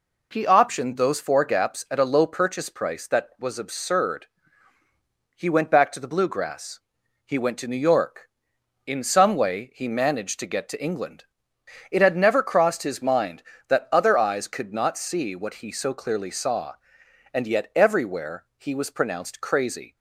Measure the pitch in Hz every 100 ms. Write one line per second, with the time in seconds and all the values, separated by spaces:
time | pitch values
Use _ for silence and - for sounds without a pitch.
0 | _ _ _ 220 214 190 240 - 127 127
1 | 127 147 - 139 147 101 107 - - 135
2 | 131 143 160 - 185 180 - - 92 82
3 | - 120 - _ 127 113 101 - - 180
4 | 107 78 - _ _ _ _ _ _ _
5 | _ _ _ _ 175 160 156 147 139 143
6 | 127 160 180 101 80 69 - - _ _
7 | _ _ _ 139 120 113 120 127 151 156
8 | 80 - _ _ _ _ _ _ - 135
9 | 123 190 202 175 101 92 127 _ 127 117
10 | 135 135 98 - 104 117 - - 147 165
11 | 80 78 _ _ _ _ _ - - 185
12 | 190 170 196 254 - 185 170 - 147 123
13 | 127 131 98 82 - - _ 135 - 165
14 | 214 160 104 101 - - 104 107 123 -
15 | - 180 117 90 104 - 110 - 139 135
16 | - 107 95 - 139 113 73 - _ _
17 | _ _ _ 127 113 110 - 160 214 208
18 | 107 90 76 87 _ _ 143 135 143 -
19 | 123 87 92 - - 147 123 - 62 _